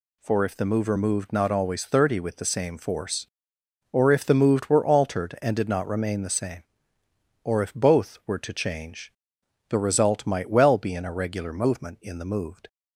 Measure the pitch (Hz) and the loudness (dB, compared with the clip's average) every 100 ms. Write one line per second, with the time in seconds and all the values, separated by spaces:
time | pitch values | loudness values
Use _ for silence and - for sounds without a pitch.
0 | _ _ - 104 98 - 101 110 107 101 | _ _ -2 0 0 -2 -2 0 0 0
1 | 104 104 98 107 101 101 92 90 - 135 | 0 -2 -2 -2 0 0 -2 -6 0 2
2 | 147 104 87 - 90 - 90 85 - 82 | 2 0 -6 -8 -6 -6 -6 -8 -8 -6
3 | 87 - - _ _ _ _ _ _ 131 | -6 -8 -10 _ _ _ _ _ _ 2
4 | 135 139 - 135 139 135 - 147 - 147 | 4 4 4 4 6 4 4 2 4 2
5 | 135 - 85 - 123 107 107 98 95 107 | 2 -4 -6 -4 -2 -2 0 -2 -2 -4
6 | 110 101 95 - 92 87 _ _ _ _ | -2 -4 -4 -6 -6 -14 _ _ _ _
7 | _ _ _ _ - 110 98 117 139 156 | _ _ _ _ -2 0 0 2 6 6
8 | - - - 95 - 95 - 80 80 90 | 2 -12 -6 -6 -6 -6 -6 -6 -12 -16
9 | - _ _ _ _ _ _ 110 101 92 | -20 _ _ _ _ _ _ -2 0 2
10 | 104 104 - 92 87 110 143 113 98 90 | 2 2 -4 -4 0 4 4 4 -2 -6
11 | 90 87 90 92 85 82 123 120 85 87 | -6 -6 -6 -6 -8 -2 -2 -2 -8 -14
12 | 101 85 87 104 82 85 - _ _ | -12 -10 -6 -4 -6 -12 -20 _ _